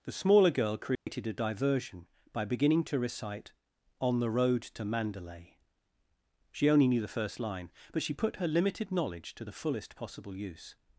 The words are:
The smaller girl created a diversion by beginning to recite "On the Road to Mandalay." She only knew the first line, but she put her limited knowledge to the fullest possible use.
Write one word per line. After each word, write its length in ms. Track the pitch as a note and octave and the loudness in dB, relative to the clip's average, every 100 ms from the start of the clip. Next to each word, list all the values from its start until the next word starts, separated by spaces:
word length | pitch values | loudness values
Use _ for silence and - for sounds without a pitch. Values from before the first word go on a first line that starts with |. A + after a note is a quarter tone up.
The 80 | - | -10
smaller 380 | - F#3+ G#3 F#3 | -4 6 8 8
girl 280 | C3+ A2 G#2+ | 4 0 -2
created 500 | - C3 - - A2 | -2 -2 -2 -6 -6
a 60 | |
diversion 720 | G#2+ A2 G#2 C#3 C3+ - F#2 E2+ _ _ | -2 -4 0 0 0 -2 -14 -16 _ _
by 100 | - | -6
beginning 420 | G#2 A#2 D3 D#3+ | -4 2 4 4
to 120 | D#3+ C3+ | 2 -2
recite 560 | A#2+ - G#2+ G#2 - _ _ _ _ _ | -2 -4 -8 -8 -12 _ _ _ _ _
"On 200 | B2+ B2 | 0 2
the 120 | A#2 | 2
Road 320 | A#2 B2+ B2 | 2 2 2
to 200 | - - | -2 -8
Mandalay." 760 | G#2 A#2 G#2+ G2 F2 E2+ F2 _ _ _ _ _ _ _ _ _ _ | -4 -2 -2 -6 -10 -14 -18 _ _ _ _ _ _ _ _ _ _
She 200 | - D3 | 2 4
only 160 | D3+ C3 | 6 6
knew 140 | A#2+ | 4
the 180 | G#2 - | 0 -4
first 200 | G#2+ - | -4 -4
line, 320 | A2+ F#2 F2 - - | -6 -6 -10 -16 -8
but 80 | E3 | -6
she 100 | - | -4
put 260 | D3+ G#3+ - | -2 -2 -2
her 100 | F3 | 0
limited 440 | D#3 G3 G3 G#3 | 2 0 -2 -4
knowledge 440 | F#3 B2+ F2 - | -2 -2 -6 -12
to 100 | - | -10
the 80 | A2 | -10
fullest 440 | - D#3+ A#2+ - - | -4 -2 -2 -6 -12
possible 380 | A#2 - G2+ | -12 -10 -10
use. 420 | F#2+ G2+ D#2+ - - _ | -8 -8 -10 -18 -20 _